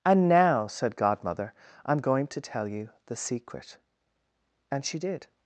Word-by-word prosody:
"And 185 -1 +7
now," 170 -10 +6
said 120 +1 -3
Godmother, 100 -5 -1 0.3
"I'm 145 +1 +2
going 135 +1 +1
to 145 - -8
tell 110 -7 -6
you 105 +1 -8 0.2
the 120 - -8
Secret." 120 +1 -7 0.9
And 140 0 -3
she 160 - -2
did. 180 0 -6
135 Hz, 155 wpm, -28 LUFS, 110-160 Hz, 0.9 s, And